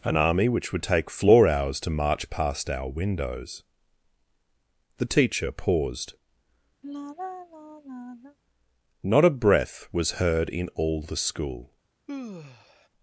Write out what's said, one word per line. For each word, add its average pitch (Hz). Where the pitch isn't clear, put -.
An 82
army 85
which 117
would 85
take 87
floor 107
hours 71
to 85
march 76
past 76
our 65
windows." 71
The 117
teacher -
paused. 71
Not 113
a 175
breath 104
was 85
heard 82
in 87
all 80
the 76
school. 65